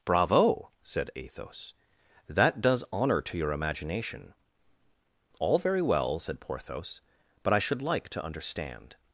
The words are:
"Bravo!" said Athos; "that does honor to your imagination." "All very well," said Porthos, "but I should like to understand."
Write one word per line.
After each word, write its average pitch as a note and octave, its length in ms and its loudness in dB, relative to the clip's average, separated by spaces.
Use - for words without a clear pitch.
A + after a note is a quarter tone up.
"Bravo!" F2 680 4
said - 340 -4
Athos; - 580 -12
"that A2+ 340 4
does B2+ 300 4
honor G#2 300 0
to - 160 -6
your D2+ 140 0
imagination." D2+ 840 -6
"All G2+ 180 4
very F#3 240 0
well," D#2 380 2
said - 200 -6
Porthos, - 640 -8
"but G2 100 4
I G#2 60 4
should - 220 0
like D#3 280 -4
to - 140 -6
understand." D2 720 -8